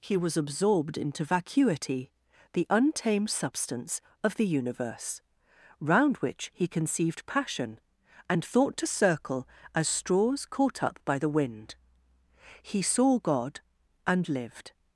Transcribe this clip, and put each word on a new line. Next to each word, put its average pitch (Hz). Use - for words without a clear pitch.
He 196
was 175
absorbed 156
into 151
vacuity, 170
the 175
untamed 214
substance -
of 214
the 220
universe, 123
round 226
which -
he 180
conceived 165
passion 123
and 175
thought -
to 330
circle 139
as 160
straws 220
caught -
up -
by 139
the 156
wind. 123
He -
saw 254
God 143
and 180
lived. 127